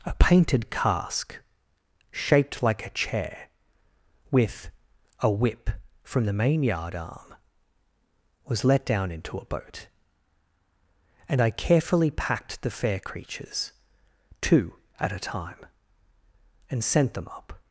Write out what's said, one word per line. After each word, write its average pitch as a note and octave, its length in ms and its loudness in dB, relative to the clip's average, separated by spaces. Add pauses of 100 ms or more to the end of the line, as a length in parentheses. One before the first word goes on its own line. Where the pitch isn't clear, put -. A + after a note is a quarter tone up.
A - 100 -4
painted - 560 4
cask, - 680 -4 (680)
shaped - 540 2
like A2 220 0
a - 40 -10
chair, - 600 -6 (800)
with, - 400 2 (480)
a A#2+ 100 2
whip G#2+ 400 0 (340)
from A#2+ 220 0
the G2+ 80 0
main C3+ 300 2
yard E2+ 320 -2
arm, - 400 -12 (1080)
was A2+ 180 -4
let C3+ 240 4
down G2 260 -2
into E2 280 -8
a - 60 -10
boat; - 420 -10 (1400)
and C3+ 120 2
I A#2 100 4
carefully E3 600 2
packed - 520 -6
the A#2+ 80 -2
fair G2+ 280 -2
creatures, - 760 -10 (680)
two A#2 340 2 (260)
at - 120 -2
a F#2 60 -8
time, - 460 -10 (1080)
and A#2+ 140 -2
sent C#3 300 2
them F2 140 -8
up. - 320 -16 (100)